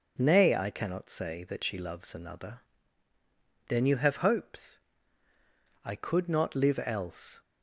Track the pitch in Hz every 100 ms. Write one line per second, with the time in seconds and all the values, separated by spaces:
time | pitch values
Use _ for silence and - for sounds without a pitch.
0 | _ - 131 190 180 107 98 - 98 92
1 | - - 87 85 87 98 - 92 87 87
2 | - 85 85 87 98 120 _ _ _ _
3 | _ _ _ _ _ _ - 120 135 131
4 | 143 - 185 226 - - - - _ _
5 | _ _ _ _ _ _ _ _ 120 104
6 | - 175 170 156 165 139 139 135 - 107
7 | 87 - - - _ _